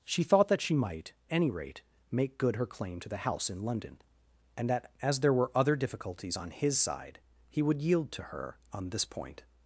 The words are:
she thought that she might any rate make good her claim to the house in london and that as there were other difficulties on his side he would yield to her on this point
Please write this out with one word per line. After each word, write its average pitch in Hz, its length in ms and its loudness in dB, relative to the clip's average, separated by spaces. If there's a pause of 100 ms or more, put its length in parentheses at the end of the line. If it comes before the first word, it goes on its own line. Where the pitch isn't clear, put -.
she - 200 0
thought 202 240 6
that 202 140 2
she - 120 0
might 95 400 0 (160)
any 165 200 2
rate 78 320 -8 (280)
make 131 280 0
good 120 180 2
her 120 100 0
claim 90 340 -8
to - 80 -12
the 101 100 -6
house - 320 -2
in 98 140 -6
london 110 360 -4 (560)
and 120 140 -2
that 123 220 0 (120)
as 135 160 0
there 139 140 6
were 123 200 2
other 139 220 4
difficulties 98 640 -4
on 87 140 -6
his 139 280 0
side 69 400 -2 (320)
he 151 100 0
would 147 220 2
yield 165 300 2
to - 100 -10
her 67 340 -8 (160)
on 95 160 -4
this 104 160 -2
point - 380 -10 (220)